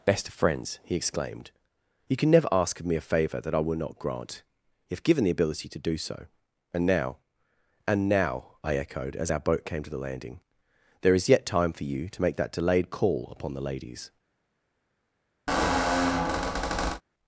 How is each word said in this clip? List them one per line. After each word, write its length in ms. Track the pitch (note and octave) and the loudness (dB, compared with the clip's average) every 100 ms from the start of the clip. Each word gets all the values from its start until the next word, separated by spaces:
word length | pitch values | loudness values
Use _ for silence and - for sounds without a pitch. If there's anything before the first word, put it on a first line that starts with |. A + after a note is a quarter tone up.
'Best 260 | - G2+ - | 2 2 -2
of 40 | |
friends,' 460 | - F#2 C2+ A1+ - | 0 2 2 -6 -12
he 120 | - | -4
exclaimed, 560 | F2 - - C2 A1+ - _ _ _ _ _ _ | -2 -2 -4 -6 -8 -16 _ _ _ _ _ _
'you 100 | B2+ | 2
can 140 | D3+ | 6
never 160 | E3 - | 6 6
ask 280 | F#2+ F2 - | 2 2 -2
of 60 | |
me 100 | E2+ | -2
a 60 | D#2+ | -2
favour 380 | - E2+ D#2+ A#1+ | 2 2 2 -2
that 140 | D#2+ | -2
I 60 | D#2 | 0
will 180 | D#2+ D#2+ | 0 -2
not 220 | C#2 G1+ | -4 -4
grant, 440 | D2 B1 A#1 - _ _ _ _ _ | -6 -4 -8 -14 _ _ _ _ _
if 140 | F2 | -2
given 200 | - D#3+ | 2 4
the 120 | F#2+ | 4
ability 340 | D#2+ D#2+ D#2 - | 4 0 0 -8
to 100 | D#2+ | -6
do 160 | E2 | -4
so; 300 | D#2+ - - - _ _ _ _ | -4 -4 -10 -12 _ _ _ _
and 140 | F2 F2 | 0 2
now' 320 | F2+ C2 C2 _ _ _ _ _ _ - | 2 0 -8 _ _ _ _ _ _ -2
'And 220 | G2+ G2 | 0 2
now,' 460 | G2+ E2 B1+ - _ | 2 2 -2 -10 _
I 140 | D#2 C#2+ | -2 -2
echoed 380 | C#2 C#2 C2 | -2 -6 -6
as 160 | - D#2+ | -4 -2
our 120 | D#2 | 0
boat 240 | E2 D#2+ | 2 0
came 180 | - D#2+ | 0 -8
to 80 | D2 | -6
the 80 | C#2+ | -8
landing, 400 | C2+ C2 B1 B1+ _ _ _ _ _ _ | -6 -8 -10 -14 _ _ _ _ _ _
'there 140 | F#2 | 4
is 140 | F#2 - | 4 6
yet 160 | - | 4
time 280 | - F2+ E2+ | 4 0 0
for 100 | - | -2
you 260 | C#2+ C2+ F2 | -6 -4 -6
to 100 | - | -2
make 160 | F2+ D2 | -2 0
that 160 | C#2 | -6
delayed 380 | - F2 F#2 F2+ | -2 2 2 0
call 360 | - G#2 C#2+ A#1+ | 0 0 0 -6
upon 220 | - D2+ | -10 -8
the 60 | C2+ | -6
ladies.' 520 | C#2 C2+ B1 A#1+ - _ _ _ _ _ _ _ _ _ _ _ _ _ - - - C4 C4+ C4 C4+ C4 C4 - - - - - - - _ _ | -6 -8 -10 -14 -18 _ _ _ _ _ _ _ _ _ _ _ _ _ -4 0 0 0 0 0 0 0 -2 -4 -4 -4 -4 -2 -2 -6 _ _